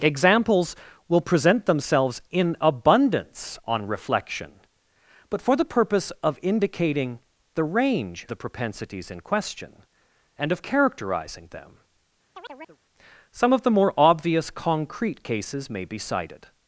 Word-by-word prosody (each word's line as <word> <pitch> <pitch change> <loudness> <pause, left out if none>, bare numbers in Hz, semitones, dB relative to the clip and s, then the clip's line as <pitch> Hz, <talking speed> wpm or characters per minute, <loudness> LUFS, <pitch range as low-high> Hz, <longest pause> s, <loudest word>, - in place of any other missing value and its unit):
Examples 185 +5 +4 0.3
will 175 0 +4
present 175 - +3
themselves 135 -6 +1
in 170 -1 0
abundance 160 - +2
on 115 -3 -3
reflection, 105 -2 -4 0.8
but 205 - -4
for 255 - +3
the 330 +3 +1
purpose 215 - +1
of 155 - 0
indicating 170 - -1 0.4
the 160 - +1
range 185 - -1
the - - -8
propensities 95 -1 -9
in 90 -1 -13
question - - -5 0.5
and 145 +3 -3
of 180 -1 -1
characterizing 270 +6 -1
them, - - -18 1.5
some 240 +2 +2
of 260 -3 +3
the 250 - +3
more 195 -2 +4
obvious 165 +1 +4
concrete 165 - -4
cases 130 +5 -5
may 95 -5 -7
be 110 +3 -10
cited. - - -6
165 Hz, 120 wpm, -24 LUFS, 135-205 Hz, 1.5 s, Examples